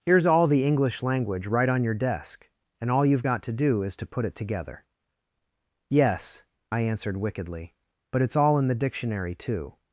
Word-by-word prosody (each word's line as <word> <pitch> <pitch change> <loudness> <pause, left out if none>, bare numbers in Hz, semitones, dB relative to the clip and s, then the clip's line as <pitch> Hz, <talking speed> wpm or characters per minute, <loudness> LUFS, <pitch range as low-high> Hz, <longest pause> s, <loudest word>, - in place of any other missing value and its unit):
"Here's 180 0 +6
all 165 0 +6
the 140 -3 +3
English 140 -5 +1
language 120 -8 -2
right 120 +4 +2
on 130 -1 +2
your 115 -1 0
desk, 120 +2 -4 0.3
and 115 - -4
all 135 +3 +4
you've 140 -3 +3
got 125 -3 -1
to 120 - -6
do 120 -5 +1
is 95 -2 -5
to - - -8
put - - -4
it - - -4
together." - - -7 1.0
"Yes," - - +1 0.3
I 115 +1 -1
answered 110 -3 -3
wickedly, 90 -5 -7 0.4
"but 130 0 +2
it's 130 +4 0
all 150 0 +5
in 135 -2 +1
the 125 - +1
dictionary 110 -9 -3
too." - - -6
125 Hz, 185 wpm, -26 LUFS, 105-140 Hz, 1.0 s, Here's